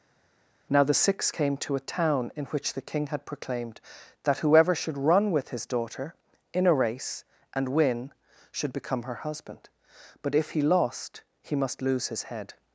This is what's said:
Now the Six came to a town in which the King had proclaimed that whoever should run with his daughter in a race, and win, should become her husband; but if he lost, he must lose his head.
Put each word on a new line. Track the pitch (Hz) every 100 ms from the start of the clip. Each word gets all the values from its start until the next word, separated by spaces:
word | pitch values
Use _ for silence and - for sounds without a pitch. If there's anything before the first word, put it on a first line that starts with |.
| _ _ _ _ _ _ _
Now | 143
the | 139
Six | 143 - 190 -
came | - 143 143
to | - 135
a | -
town | - 160 143 120
in | - 139
which | 147 -
the | -
King | - 151 147
had | 147 -
proclaimed | 147 - 123 117 - - - - _
that | - 135
whoever | 151 156 165
should | 170 - 143
run | 143 180 208
with | 160 -
his | 120
daughter | - 120 117 - 151 - _ _ _
in | 180 185
a |
race, | 143 117 127 - - _ _ _
and | 135 131
win, | 143 143 120 127 _ _ _ _
should | - 139
become | 127 - 123
her | 117 117 151
husband; | 151 - - - _ _ - - _
but | 143
if | 143 151
he | 160
lost, | 147 180 127 - - - _ _
he | -
must | 143 135 -
lose | 131 131 -
his | 113
head. | - 117 101 - _